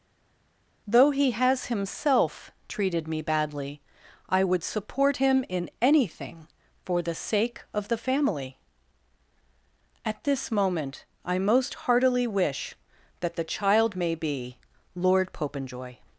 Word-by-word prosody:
Though 250 +7 +7
he 275 -1 +3
has 255 +3 +1
himself 235 +5 0 0.2
treated 170 -6 -2
me 155 -1 -3
badly, 150 -2 -2 0.5
I 190 +1 +3
would 180 -2 +1
support 275 +7 0
him 265 -1 +3
in 180 -1 -3
anything 235 - +1 0.4
for 175 -1 -1
the 170 0 -2
sake 225 +8 -1
of 210 -1 -3
the 235 - 0
family. 215 - -1 1.5
At 220 +7 -4
this 280 -3 0
moment 180 -10 -1 0.2
I 180 0 -1
most 225 +7 +2
heartily 250 0 +4
wish 190 - -1 0.5
that 175 -1 -3
the 165 - -1
child 205 +4 +2
may 175 -2 -1
be 140 -6 -4 0.4
Lord 185 +1 +2
Popenjoy. 130 -4 -6
190 Hz, 120 wpm, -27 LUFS, 160-245 Hz, 1.5 s, Though